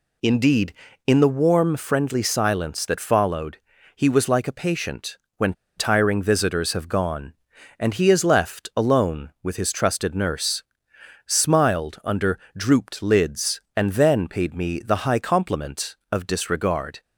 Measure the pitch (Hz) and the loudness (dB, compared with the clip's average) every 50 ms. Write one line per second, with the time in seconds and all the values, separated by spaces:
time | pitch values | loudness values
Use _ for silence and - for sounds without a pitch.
0 | _ _ _ _ - 117 120 120 113 143 143 117 98 90 - - - - _ _ | _ _ _ _ 0 2 2 4 4 4 4 4 0 -2 -6 -18 -20 -20 _ _
1 | _ - 131 139 147 139 135 135 151 165 170 170 165 165 156 139 - - 143 139 | _ 2 4 6 4 4 4 2 2 4 4 4 2 2 -2 -4 -2 -2 0 0
2 | 143 135 131 123 110 - - 127 110 104 104 92 85 78 76 - - - 82 - | 0 0 -2 -2 -2 -2 -2 0 0 0 0 0 -4 -6 -6 -8 -4 -4 -4 -4
3 | - - 113 107 104 95 87 80 78 78 78 _ _ _ _ _ _ - _ _ | 0 2 2 2 4 2 0 -4 -6 -8 -10 _ _ _ _ _ _ -20 _ _
4 | 143 143 123 135 127 - 127 127 123 - - - - 175 170 - - - 67 58 | 0 2 2 2 2 2 0 -2 -2 -4 -10 -6 -4 -4 -4 -4 -6 -10 -10 -10
5 | - - - _ _ _ _ _ 110 95 90 _ _ _ _ - - 120 107 107 | -12 -16 -16 _ _ _ _ _ -2 -2 -2 _ _ _ _ -4 0 2 2 4
6 | 107 104 101 101 90 101 107 95 98 90 85 85 85 - - 92 80 85 - 98 | 4 2 0 0 0 0 0 2 0 -2 -2 -2 -4 -2 -4 -6 -6 -4 -4 -2
7 | 92 85 80 73 69 71 _ _ _ _ _ - - - _ _ 110 113 104 - | -2 -2 -6 -8 -10 -14 _ _ _ _ _ -20 -20 -20 _ _ -4 -4 -2 2
8 | 185 190 190 175 - 170 156 110 87 - - - _ - _ 120 113 120 135 131 | 4 4 4 4 4 2 2 2 2 -2 -10 -18 _ -6 _ -2 2 2 4 2
9 | 107 87 78 73 71 73 _ _ - 92 - - 95 - - - - 95 - - | 2 0 -2 -6 -10 -14 _ _ -8 -8 -4 -4 -4 -4 -2 0 -2 -2 0 -2
10 | - 90 80 95 101 87 73 - - - - - _ _ _ _ _ _ _ - | -4 -4 -2 -2 -2 -2 -2 -4 -4 -6 -6 -6 _ _ _ _ _ _ _ -20
11 | - - - _ _ - - - - 151 160 160 151 127 92 85 78 76 - - | -20 -20 -20 _ _ -4 -2 -2 2 2 4 4 4 2 2 -2 -4 -8 -12 -8
12 | - - 101 95 98 95 90 _ - _ _ 98 95 117 143 123 101 - - - | -4 -4 -2 0 0 0 -2 _ -8 _ _ -6 2 4 4 2 2 -4 -12 -6
13 | 101 104 107 101 85 73 73 - - - - - _ _ _ 107 101 101 92 117 | 0 4 4 4 4 2 -2 -6 -6 -6 -6 -8 _ _ _ -2 -2 0 2 2
14 | 143 160 147 110 90 80 - 101 90 82 80 87 90 87 85 82 - 117 107 95 | 4 4 4 2 -2 -4 -4 -4 -4 -4 -4 -4 -4 -4 -4 -6 -2 -2 -2 -2
15 | - 135 123 113 - - 175 185 185 - 98 76 73 71 73 - - - - _ | 0 -2 -2 -2 0 0 -2 -2 0 -2 -4 -6 -4 -8 -8 -10 -10 -10 -12 _
16 | _ _ 104 98 90 - 92 87 - - 87 82 95 95 85 76 67 73 73 - | _ _ -4 -4 -2 -4 -6 -6 -2 -4 -4 -2 0 -2 -2 -2 -4 -10 -16 -20
17 | _ _ _ | _ _ _